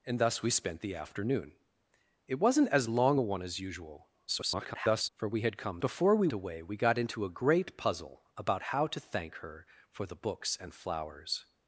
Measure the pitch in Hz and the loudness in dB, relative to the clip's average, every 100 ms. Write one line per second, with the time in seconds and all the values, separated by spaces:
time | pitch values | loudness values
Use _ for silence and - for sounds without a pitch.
0 | - 120 117 - 117 - - 80 101 87 | -4 2 2 2 0 0 -2 -6 -6 -6
1 | 76 - 107 131 71 _ _ _ _ _ | -6 -4 0 0 -2 _ _ _ _ _
2 | _ _ - 131 214 269 254 143 113 117 | _ _ -8 2 4 6 6 4 4 4
3 | 131 143 110 95 90 85 95 87 80 73 | 4 4 2 -2 -4 -6 -8 -8 -12 -16
4 | _ _ - - - - - - 110 110 | _ _ -8 -4 -2 -4 -4 0 2 2
5 | - _ 107 110 113 - 104 87 127 - | 0 _ -2 0 0 -2 -6 -2 -4 2
6 | 185 214 185 104 92 82 85 107 120 117 | 4 6 4 2 -4 -8 -8 2 2 4
7 | 117 - 98 85 127 170 185 - 113 85 | 0 -2 -4 0 4 4 2 -2 -2 -2
8 | 71 67 _ - 95 95 - 139 156 - | -8 -18 _ -6 -2 -2 -2 -2 -2 -4
9 | - 101 82 - 85 78 - - _ - | -4 -6 -4 -10 -12 -14 -20 -20 _ -8
10 | 95 82 110 90 - - 90 - 95 80 | -8 -4 -4 -4 -6 -6 -10 -10 -6 -4
11 | 78 73 80 - - _ | -6 -10 -8 -8 -8 _